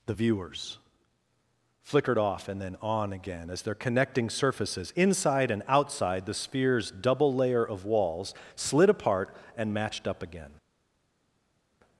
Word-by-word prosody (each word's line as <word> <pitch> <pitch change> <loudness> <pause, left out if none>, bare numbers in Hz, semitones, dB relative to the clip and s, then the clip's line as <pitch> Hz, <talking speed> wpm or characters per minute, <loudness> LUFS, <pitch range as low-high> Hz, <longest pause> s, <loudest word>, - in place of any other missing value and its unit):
The 110 - -3
viewers 110 -5 -2 1.0
flickered 130 -5 +2
off 100 -3 0
and 100 0 -7
then 95 -1 -8
on 110 -2 -2
again 90 -3 -10
as 90 0 -7
their 105 - -3
connecting 125 0 0
surfaces 105 -8 -2
inside 170 -9 +4
and 105 -1 -2
outside 135 -10 +1
the 105 - -5
sphere's 125 +1 0
double 130 +8 +2
layer 125 -2 +2
of 105 -5 -7
walls 95 -5 -1 0.2
slid 175 +9 +5
apart 95 - +1 0.2
and 110 -2 -2
matched 110 0 -4
up 95 -1 -5
again. 80 -5 -14
110 Hz, 135 wpm, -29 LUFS, 95-130 Hz, 1.0 s, slid